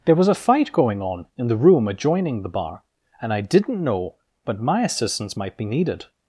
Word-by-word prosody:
There 165 -1 +7
was 185 +3 +4
a 205 - +5
fight 255 +8 +2
going 105 -5 +1
on 95 -3 -7
in 125 -1 -3
the 115 - +1
room 155 - +6
adjoining 145 - -1
the 100 - -9
bar, - - -7 0.4
and 115 - -5
I 105 -1 -1
didn't 190 - +1
know 95 - -3 0.3
but - - -5
my - - +1
assistance 100 -2 -2
might 95 -2 -8
be 110 - -6
needed!" 140 - -3
120 Hz, 210 wpm, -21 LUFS, -, 0.4 s, There